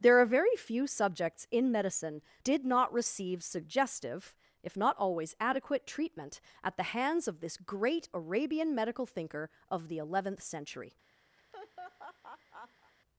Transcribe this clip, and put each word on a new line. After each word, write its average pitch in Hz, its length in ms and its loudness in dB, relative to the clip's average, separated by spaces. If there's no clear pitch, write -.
There 247 180 10
are 247 60 10
very 320 300 4
few 247 320 -2
subjects 180 640 -2
in 247 200 4
medicine 180 520 -2
did 277 200 4
not 254 300 4
receive 185 500 -2
suggestive, 160 960 -4
if 180 140 -8
not 220 220 2
always 170 420 0
adequate, 262 460 0
treatment - 540 -8
at - 140 -4
the 185 60 -4
hands 277 440 0
of 165 140 -6
this 170 160 -8
great 220 580 -2
Arabian 269 640 0
medical 233 300 -2
thinker 160 440 -6
of 165 180 -4
the 160 100 -6
eleventh 190 460 -4
century. 147 480 -10